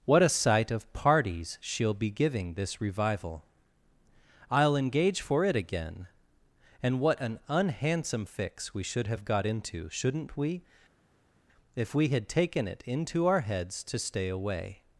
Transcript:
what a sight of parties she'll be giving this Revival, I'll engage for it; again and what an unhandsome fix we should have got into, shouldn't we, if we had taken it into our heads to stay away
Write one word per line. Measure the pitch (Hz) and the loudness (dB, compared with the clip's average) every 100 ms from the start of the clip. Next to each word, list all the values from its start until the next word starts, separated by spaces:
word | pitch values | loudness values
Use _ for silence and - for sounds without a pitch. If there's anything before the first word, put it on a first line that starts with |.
what | - 156 | 6 6
a | 175 | 6
sight | - 123 110 113 | 4 4 4 4
of | 113 - | -2 -4
parties | - 143 156 107 85 80 - | 0 4 4 2 -4 -8 -10
she'll | - - 113 | -10 0 0
be | 101 110 | 0 -2
giving | 104 151 123 87 | 0 0 0 -4
this | 85 98 - | -4 -6 -4
Revival, | 104 98 107 104 85 78 _ _ _ _ _ _ _ _ _ - - | -4 0 -2 -2 -6 -12 _ _ _ _ _ _ _ _ _ -20 -2
I'll | 131 147 | 4 4
engage | 143 131 139 185 185 | 4 2 2 2 0
for | - 143 | 0 2
it; | 196 | 2
again | 127 87 87 80 90 92 _ _ _ _ _ _ - | 0 -2 -6 -6 -10 -16 _ _ _ _ _ _ -4
and | 127 127 | -2 2
what | 151 131 | 2 0
an | 123 113 - | -4 -6 -2
unhandsome | 156 196 117 147 165 - 117 | 0 0 0 -2 0 -2 -4
fix | 98 - 95 - - | -4 -4 -6 -6 -8
we | 101 | -6
should | 92 123 107 | -4 -4 -2
have | 110 | -4
got | 104 104 | 0 0
into, | 104 113 - 85 80 | 0 -2 -6 -10 -8
shouldn't | - 127 151 151 - | -2 -2 -2 -6 -4
we, | 147 180 _ _ _ _ _ _ _ _ _ _ _ | -4 -4 _ _ _ _ _ _ _ _ _ _ _
if | - 113 | -4 -2
we | 143 151 | 2 2
had | 131 107 | 2 0
taken | 160 175 - 101 | 0 0 0 -2
it | - | -6
into | - 131 165 170 175 | -4 -4 -2 0 2
our | 190 | 2
heads | 104 95 87 - | 0 -2 -4 -8
to | - 117 | -6 -6
stay | - 101 92 | -4 -4 -2
away | 92 101 90 95 95 _ | -2 -4 -4 -6 -14 _